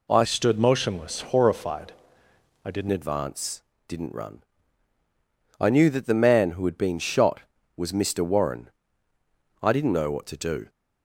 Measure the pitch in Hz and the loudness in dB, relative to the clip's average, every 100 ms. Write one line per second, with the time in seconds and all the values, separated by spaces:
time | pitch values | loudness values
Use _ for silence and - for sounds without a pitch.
0 | - 110 117 - 123 107 120 127 - 90 | 2 2 2 0 0 2 2 2 -2 -6
1 | 78 - - 127 117 - 87 76 85 - | -10 -14 -2 2 2 2 -6 -10 -12 -20
2 | _ _ _ _ _ _ 104 98 98 95 | _ _ _ _ _ _ -8 -6 -4 -4
3 | 76 73 69 - - - _ _ _ 82 | -2 -4 -6 -8 -12 -12 _ _ _ -10
4 | 80 57 53 53 _ _ _ _ _ _ | -8 -8 -12 -16 _ _ _ _ _ _
5 | _ _ _ _ _ _ 101 131 160 131 | _ _ _ _ _ _ 2 6 4 2
6 | 120 110 120 117 92 85 92 85 95 85 | 0 4 6 6 4 -2 -4 -2 -4 -2
7 | - - 110 - _ _ _ - 85 98 | -2 2 2 0 _ _ _ -10 -4 -2
8 | 98 - 85 101 80 60 62 _ _ _ | -2 -2 0 0 0 -4 -16 _ _ _
9 | _ _ _ _ _ _ 101 131 147 85 | _ _ _ _ _ _ 0 0 0 0
10 | 76 71 - 71 82 73 52 _ _ _ | -2 -6 -10 -10 -6 -6 -10 _ _ _